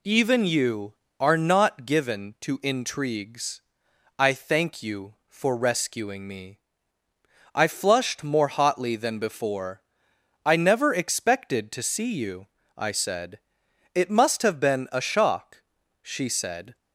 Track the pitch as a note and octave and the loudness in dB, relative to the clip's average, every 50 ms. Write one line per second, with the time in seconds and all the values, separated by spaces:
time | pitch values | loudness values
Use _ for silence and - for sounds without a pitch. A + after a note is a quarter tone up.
0 | _ G3+ G#3+ A3+ A#3 G#3 B3+ B3 G#3+ F3 D#3+ D3+ C3 A#2+ A2 G#2 G2+ G#2 _ _ | _ 2 4 4 4 4 4 2 4 2 2 4 2 2 0 -2 -8 -12 _ _
1 | _ _ _ _ C3+ D3 D#3+ D#3+ D#3+ E3 F#3 G3 G#3 - - - B2 A2+ C#3+ D#3 | _ _ _ _ 2 4 4 4 4 4 4 4 4 2 0 -6 -4 0 0 0
2 | C#3 A#2+ A2 G2+ G2+ G2+ G#2 _ - - C3+ C3 - C#3 C3+ B2+ A#2+ - - C#3+ | 0 0 -6 -6 -8 -14 -14 _ -6 -6 -6 -4 -2 -4 -4 -4 -6 -8 -6 -6
3 | C#3 B2+ A2+ G#2 G2+ A2 A#2 A#2+ - - - - _ _ _ _ _ _ _ _ | -4 -4 -4 -6 -8 -10 -12 -10 -10 -10 -10 -12 _ _ _ _ _ _ _ _
4 | _ _ _ - C3+ C3+ C3+ - - - D#3 D#3 E3+ D#3+ - - - G#2+ G#2 G2+ | _ _ _ 2 2 2 2 0 -2 0 0 0 0 -2 -6 -8 -8 -6 -6 -6
5 | G2 G2+ A2 _ _ _ _ - - C#3 B2+ A#2 B2 B2 A#2 - - - - A#2 | -8 -12 _ _ _ _ _ -4 -2 -2 0 2 0 0 0 0 -4 -6 -8 -10
6 | G#2+ G2+ G2 G2 G2 G2 G2 F#2+ F#2 F#2+ G2+ _ _ _ _ _ _ _ _ _ | -10 -8 -10 -12 -12 -12 -12 -12 -14 -16 -20 _ _ _ _ _ _ _ _ _
7 | _ _ _ _ _ _ _ _ _ _ _ - D#3 D#3+ - - - G3 A3 C4 | _ _ _ _ _ _ _ _ _ _ _ 2 2 2 0 0 4 4 4 4
8 | A#3+ - - - - D3 D3 D3+ D3 C#3 - - C#3+ C#3+ - - B2+ A#2+ A#2 G#2+ | 4 -2 -6 -8 -6 0 2 2 2 2 2 2 2 2 2 0 -4 -4 -4 -2
9 | A2+ A#2 A2 A2 A2+ A2 - - A#2 G#2+ G2+ G2 F#2+ F#2 F#2+ _ _ _ _ _ | -4 -6 -4 -4 -6 -6 -6 -4 -4 -4 -4 -4 -6 -8 -10 _ _ _ _ _
10 | _ _ _ _ _ _ _ _ _ D3 D#3+ E3 E3 F3+ G#3+ A#3 C#4+ D4 - F3+ | _ _ _ _ _ _ _ _ _ 2 2 4 4 2 4 4 2 0 0 -2
11 | E3 - - - _ A3+ B3+ B3+ - _ C#3 A2+ G#2+ G#2+ - B2+ A#2 - - - | -2 -4 -6 -2 _ 2 2 2 0 _ -4 -4 -4 -6 -10 -8 -6 -6 -4 -4
12 | A3 B3 A3 D3 A2+ G2 F#2 F#2 G2 _ _ _ _ _ _ - G#2+ G#2+ G2 - | -4 -4 -4 -4 -6 -6 -8 -10 -16 _ _ _ _ _ _ -6 -6 -4 -4 -4
13 | - G#2 F#2 F2 F2 F2+ G2 _ _ _ _ _ _ _ _ _ _ _ _ F3+ | -4 -4 -4 -6 -8 -12 -16 _ _ _ _ _ _ _ _ _ _ _ _ -2
14 | F3+ F3 G#3+ A3 C4 D#4 - - - G#3+ F3 C3+ C#3+ C#3 C3+ C3 C3 - - B2+ | 0 4 4 4 4 4 4 0 0 0 0 2 2 2 2 2 -2 -4 -6 -6
15 | - - - G#3 A3 D3+ F2+ F2+ - _ - _ _ _ _ _ _ _ _ _ | -4 -2 0 2 2 2 2 -2 -6 _ -20 _ _ _ _ _ _ _ _ _
16 | _ - - - C#3 A#2+ - - - F#2 F2 E2+ F#2 A2+ - _ _ _ | _ -12 -8 -6 -4 -4 -4 -4 -4 -6 -8 -10 -14 -18 -20 _ _ _